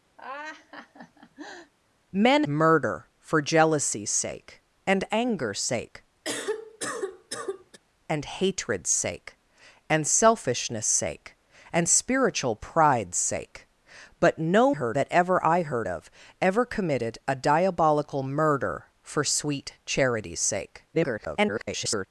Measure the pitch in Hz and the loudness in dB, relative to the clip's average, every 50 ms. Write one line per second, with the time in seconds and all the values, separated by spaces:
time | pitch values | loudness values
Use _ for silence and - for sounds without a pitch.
0 | _ _ _ - - 247 269 294 302 311 302 302 _ _ - 262 240 _ _ 294 | _ _ _ -20 -16 -14 -14 -12 -12 -14 -16 -18 _ _ -20 -20 -20 _ _ -20
1 | - _ _ _ - _ _ - 320 403 381 349 330 _ _ _ _ _ _ _ | -20 _ _ _ -20 _ _ -18 -18 -16 -16 -18 -20 _ _ _ _ _ _ _
2 | _ _ - 190 214 247 277 294 302 151 143 151 160 160 160 156 135 107 92 76 | _ _ 0 2 4 6 6 4 2 2 2 4 6 6 6 4 4 0 -4 -6
3 | - _ _ _ _ - - 156 147 - 160 156 160 160 156 147 - - - 110 | -12 _ _ _ _ -2 0 0 0 2 4 4 6 6 4 0 0 -4 -4 -6
4 | 101 - - - - - - - _ - - _ _ _ _ _ _ - 196 196 | -6 -4 -4 -4 -4 -4 -8 -12 _ -20 -20 _ _ _ _ _ _ 0 0 0
5 | 190 - 208 220 240 254 220 165 135 107 101 - - - 127 110 - _ _ - | 0 -2 -2 -2 0 0 -2 -2 -2 -4 -4 -4 -4 -4 -4 -4 -6 _ _ -20
6 | _ _ _ _ _ 302 - - - 392 440 427 - - - _ - - 494 453 | _ _ _ _ _ -8 -8 -6 -4 -6 -6 -6 -8 -16 -12 _ -8 -8 -6 -8
7 | - 381 - - _ _ - - - - 381 - - _ - - _ _ _ _ | -8 -8 -10 -18 _ _ -12 -8 -8 -8 -10 -10 -16 _ -20 -20 _ _ _ _
8 | _ - 165 147 139 - - - 190 196 185 - - - 107 90 - - - - | _ -4 -4 -4 -4 -8 -6 -2 -2 -2 -2 -4 -4 -4 -6 -4 -2 -2 -2 -2
9 | - 101 92 - _ - - _ _ _ _ _ - - _ _ _ _ 151 156 | -2 -4 -8 -8 _ -20 -20 _ _ _ _ _ -20 -20 _ _ _ _ 0 0
10 | 151 - - 143 170 220 226 - - 131 120 - - - 131 107 - - - - | 2 2 2 6 6 6 4 4 -2 -4 -2 -2 -4 -6 -6 -4 -2 0 0 0
11 | 110 85 73 - _ - _ _ _ _ _ - - - - 170 170 - - - | -2 -4 -6 -10 _ -20 _ _ _ _ _ -20 -16 -2 -2 0 2 2 2 0
12 | - - 254 269 262 190 - - - 127 107 - - - - 165 156 151 135 120 | 2 0 0 2 2 2 0 0 -2 -2 -2 -4 -8 -2 4 6 6 6 6 4
13 | 101 87 87 - - - 107 80 64 _ _ - - _ _ _ _ _ - - | 0 -4 -4 -4 -2 -2 -4 -4 -6 _ _ -20 -20 _ _ _ _ _ -20 -20
14 | - - _ _ 175 165 - - 160 160 185 214 247 - 190 151 135 117 107 135 | -20 -20 _ _ 2 2 2 2 -2 2 4 6 6 4 2 0 -2 -2 0 0
15 | 135 - - 170 180 180 185 170 - 156 165 180 170 147 147 117 110 95 87 78 | -2 2 4 2 4 4 2 2 4 2 2 2 0 -2 -4 -4 -2 -4 -6 -8
16 | - - _ - - - _ _ 170 185 190 233 247 240 - - 190 165 139 123 | -10 -16 _ -20 -20 -20 _ _ 0 2 2 2 0 0 -2 -4 -2 0 0 0
17 | 117 113 - - _ - 135 131 127 147 147 160 185 190 175 170 165 156 151 147 | -2 -4 -6 -6 _ -4 -4 0 2 2 4 4 4 2 2 2 4 4 4 2
18 | 143 - - 139 131 135 139 147 156 156 147 131 104 95 73 - - _ _ _ | 0 -2 -6 -6 -4 -2 -2 0 2 2 2 2 0 -4 -4 -6 -10 _ _ _
19 | _ - - 156 139 - - - - 147 143 139 - - - _ _ - - - | _ -6 -4 -2 -2 0 -2 -2 -2 -4 -4 -4 -8 -12 -20 _ _ -4 0 2
20 | 139 127 117 110 101 85 82 - - - 110 98 - - _ - _ _ _ 160 | 2 2 0 -2 -6 -8 -6 -4 -4 -2 -2 -4 -6 -10 _ -20 _ _ _ -2
21 | 170 147 113 104 - - 76 - 208 208 - - - - 92 - - - 117 104 | 0 0 -2 -6 -6 -6 -2 -2 -2 0 -2 -4 -6 -8 -8 -6 -4 -4 -4 -4
22 | 95 _ | -4 _